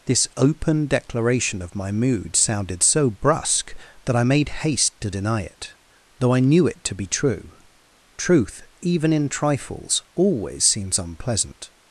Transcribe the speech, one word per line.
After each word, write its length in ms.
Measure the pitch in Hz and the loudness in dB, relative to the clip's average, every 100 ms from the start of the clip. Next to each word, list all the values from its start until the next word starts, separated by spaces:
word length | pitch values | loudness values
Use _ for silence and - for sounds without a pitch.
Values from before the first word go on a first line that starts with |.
This 220 | - 123 - - | 0 0 0 2
open 500 | 135 156 - 151 147 | 2 2 0 0 0
declaration 720 | 135 - 120 113 123 - 98 | -2 -2 -2 0 0 -2 -6
of 140 | 87 | -8
my 160 | 101 95 | -8 -4
mood 460 | 104 127 113 82 - | 0 0 0 -2 0
sounded 460 | - 104 95 90 | 0 0 -4 0
so 280 | - 156 135 | 2 4 2
brusque 640 | 98 135 156 - - - - - - | 2 0 2 0 -4 -4 -14 -16 -8
that 100 | - | -2
I 80 | 120 | 2
made 400 | 120 143 143 - | 4 2 0 -2
haste 380 | 160 123 - _ | -2 0 -2 _
to 100 | 107 | -6
deny 320 | 98 95 113 | -4 -2 -2
it, 340 | 82 - - - _ _ _ _ | -4 -12 -18 -18 _ _ _ _
though 160 | 123 | 2
I 40 | 127 | 4
knew 280 | 131 165 139 | 6 6 4
it 180 | - | 0
to 100 | - | -10
be 120 | 104 101 | -8 -6
true. 500 | - 143 101 - - - _ _ _ _ - | -2 -2 -2 -10 -20 -20 _ _ _ _ -8
Truth, 500 | - 175 104 - - _ | 2 4 2 -6 -20 _
even 300 | 180 175 160 | -2 0 2
in 180 | 156 143 | 2 0
trifles, 760 | - 147 143 - - - - - | -2 0 -2 -4 -14 -4 -4 -4
always 500 | - 196 135 78 67 | 0 2 2 -4 0
seems 340 | - 110 95 95 | 0 0 -2 -4
unpleasant! 720 | 87 82 - 107 73 - - _ _ | -4 -6 -4 -2 -4 -10 -20 _ _